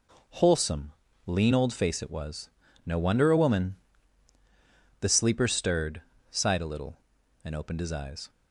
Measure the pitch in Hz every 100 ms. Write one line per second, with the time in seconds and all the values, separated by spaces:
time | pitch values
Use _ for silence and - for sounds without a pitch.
0 | _ - _ - 175 165 - 76 73 -
1 | _ _ - 90 110 127 127 - 90 -
2 | - 80 76 - - _ _ _ - 85
3 | 87 117 151 160 156 101 92 95 _ _
4 | _ _ _ _ _ _ _ _ _ _
5 | 101 - 117 110 123 - 95 85 78 78
6 | _ _ _ - 110 92 80 76 67 76
7 | _ _ _ _ 80 76 - 82 85 78
8 | 69 78 - _ _